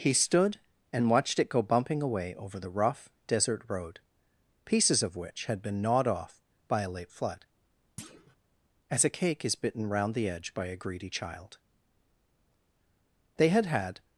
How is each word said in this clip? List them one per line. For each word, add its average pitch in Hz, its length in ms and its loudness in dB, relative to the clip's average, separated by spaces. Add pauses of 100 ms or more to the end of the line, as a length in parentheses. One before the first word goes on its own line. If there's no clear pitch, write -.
He 139 120 2
stood 185 460 4 (320)
and 120 200 2
watched 127 260 4
it 160 100 2
go 123 140 2
bumping 127 400 2
away 101 320 -2
over 98 260 -10
the 90 120 -8
rough, 104 420 0 (140)
desert 110 400 0
road, 90 320 -8 (680)
pieces 214 380 2
of 92 120 -4
which - 300 -10
had 101 160 -4
been 101 180 -4
gnawed 120 280 2
off - 340 -4 (280)
by 107 140 0
a 92 60 -6
late 90 220 -10
flood, 98 320 -6 (1500)
as 139 120 0
a 156 60 4
cake 165 380 -2
is 110 80 0
bitten 110 320 -4
round 104 260 0
the 110 160 -2
edge 85 240 -8
by 95 140 -6
a 92 100 -8
greedy 92 320 -8
child. 87 500 -10 (1800)
They 156 100 6
had 220 160 4
had 101 360 -4 (160)